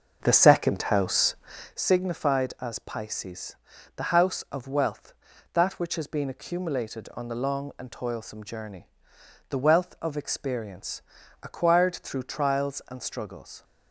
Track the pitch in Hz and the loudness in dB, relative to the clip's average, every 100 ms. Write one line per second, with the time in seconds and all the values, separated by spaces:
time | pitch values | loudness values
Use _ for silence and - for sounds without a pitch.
0 | _ _ - - 151 147 - 95 - 104 | _ _ 2 8 8 8 4 0 2 2
1 | 92 - - - - - - - - 185 | 2 2 0 -2 -16 -18 -14 -8 2 2
2 | 185 165 147 135 131 - 123 - - 120 | 2 0 2 2 0 -4 -8 -8 -8 -8
3 | 107 - 95 90 - - _ - - - | -6 -8 -8 -10 -14 -16 _ -20 -18 -8
4 | 147 175 185 - - 135 135 143 127 - | 2 4 4 0 -8 -10 -2 0 0 -2
5 | - _ _ - _ 170 185 - 175 - | -20 _ _ -20 _ 2 2 0 -4 -4
6 | 143 156 139 127 - 175 180 135 110 113 | -4 -2 -4 -6 -6 -4 -2 -2 -2 -8
7 | - - 120 117 135 139 143 - 127 - | -10 -10 -6 -2 -2 -2 -6 -10 -12 -6
8 | 123 117 - 107 104 113 107 95 - _ | -4 -4 -6 -12 -8 -8 -8 -12 -16 _
9 | _ _ - - _ 131 143 170 175 - | _ _ -20 -20 _ 0 4 4 2 -8
10 | 165 143 - - 135 123 107 92 - - | -6 -4 -6 -6 -4 -4 -6 -10 -12 -12
11 | _ - - _ - - 170 170 180 175 | _ -20 -20 _ -14 0 4 6 4 0
12 | - 135 123 - 143 139 143 - - 127 | -6 -4 -4 -2 0 2 -2 -6 -12 -10
13 | - - 104 87 - - _ _ _ | -8 -8 -8 -10 -14 -18 _ _ _